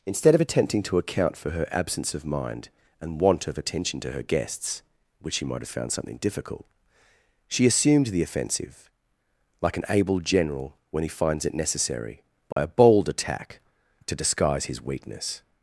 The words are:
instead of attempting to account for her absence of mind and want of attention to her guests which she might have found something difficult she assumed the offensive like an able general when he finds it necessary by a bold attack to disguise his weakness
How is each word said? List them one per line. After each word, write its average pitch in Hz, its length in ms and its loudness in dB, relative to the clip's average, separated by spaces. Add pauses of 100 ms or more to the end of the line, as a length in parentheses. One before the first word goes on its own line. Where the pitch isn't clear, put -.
instead 151 280 6
of 160 80 6
attempting 117 440 2
to 90 160 2
account - 380 0
for - 140 -8
her 82 200 -2
absence - 440 -4
of 73 100 -8
mind 64 440 -6 (320)
and 80 200 -6
want 90 260 4
of 76 120 -6
attention 82 420 -4
to 65 120 -6
her 65 100 -6
guests - 600 -4 (380)
which - 140 -6
she - 100 -4
might 62 160 -6
have 57 80 -12
found 60 220 -6
something - 260 -8
difficult - 480 -6 (840)
she 123 180 4
assumed 147 400 6
the 90 160 0
offensive - 680 -6 (720)
like 82 140 0
an - 140 -4
able 98 320 2
general 73 560 0 (140)
when 78 120 -2
he 78 60 -2
finds 78 360 -2
it - 100 -4
necessary 64 680 -6 (240)
by - 160 -2
a 76 40 -2
bold 104 420 8
attack - 520 -8 (460)
to - 80 -6
disguise 71 520 0
his 67 140 -8
weakness 62 640 -10 (200)